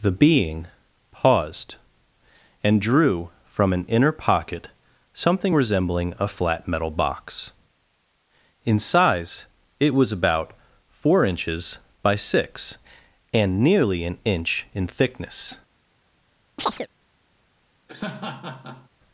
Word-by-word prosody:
The 100 -2 +2
Being 90 - +3 0.5
paused, - - +1 0.9
and 105 0 +4
drew 110 - +2 0.2
from 100 -2 +1
an 90 -1 -2
inner 120 +9 +3
pocket 155 - -2 0.4
something 180 +1 +1
resembling 90 - +1
a 100 +1 -2
flat 85 -3 -3
metal 80 -1 -2
box. 80 - -4 1.1
In 110 -2 +2
size 105 - +3 0.3
it 145 0 +3
was 130 -4 +3
about 80 -4 0 0.3
four - - +3
inches 85 -2 -3 0.2
by 100 0 +3
six, 105 - 0 0.6
and 100 -4 +2
nearly 110 - +3
an 90 +1 -7
inch 95 -7 -1
in 95 -3 -3
thickness. - - -1
100 Hz, 95 wpm, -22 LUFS, 85-125 Hz, 1.1 s, and